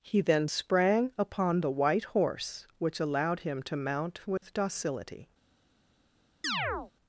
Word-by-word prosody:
He 210 - +2
then 155 -5 +4
sprang 190 +10 +3
upon 185 -3 +1
the 150 -6 +1
white 145 +9 +3
horse - - -1
which 165 -1 -2
allowed 155 +3 0
him 140 -6 -4
to 155 - -6
mount 145 +4 -4
with 190 -1 -4
docility. 180 - -4
170 Hz, 120 wpm, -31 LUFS, 145-190 Hz, -, then